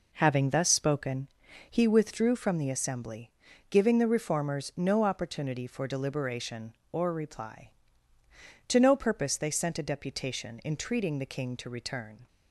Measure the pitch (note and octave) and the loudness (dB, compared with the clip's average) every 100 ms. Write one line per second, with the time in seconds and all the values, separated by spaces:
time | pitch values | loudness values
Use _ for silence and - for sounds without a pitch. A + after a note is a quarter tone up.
0 | _ - D#3 C#3 C3+ D3 F3 - D#3 C#3+ | _ 2 4 4 2 2 2 2 2 0
1 | C#3 C3 C3+ _ _ - - - A#3 A3 | -2 -6 -8 _ _ -20 -4 2 6 4
2 | G#3 - A3+ B3 G#3 E3+ C#3 C3 - B2 | 4 0 0 2 -2 -2 -2 -4 -4 -6
3 | A#2 A2 A#2 _ - - _ G3+ G#3 A#3 | -8 -12 -16 _ -20 -20 _ 4 6 4
4 | A#3 A3+ - D#3 D3 C#3+ - - F3+ G#3+ | 4 2 0 0 0 -4 -6 -2 2 2
5 | G#3 F#3 F3 - C3+ B2 B2 - C3+ C3+ | 2 0 -6 -4 -4 -4 -8 -6 -4 -2
6 | C#3 D3 C3 A#2+ - A#2 A2+ _ _ D#3+ | -2 -2 -4 -4 -8 -10 -12 _ _ -2
7 | F3 E3 D3+ - A2 A2 - _ _ _ | -2 -2 -8 -10 -12 -14 -20 _ _ _
8 | _ _ _ - - - - B3 B3+ C4+ | _ _ _ -20 -20 -20 2 6 8 6
9 | A#3 G#3 C#3+ - D3+ - E3+ D#3+ D3 C#3 | 2 -2 -4 -2 -2 -2 -2 -2 -4 -6
10 | C#3 - C3+ - G#2+ A#2 D3+ D3+ - A#3+ | -6 -6 -6 -6 -10 -10 -6 -6 -2 -2
11 | F#3+ C#3+ C3+ - B2+ B2 B2 A#2+ - B2+ | -2 -4 -6 -6 -6 -8 -10 -10 -8 -10
12 | G#2+ A2 A#2+ _ _ | -10 -18 -20 _ _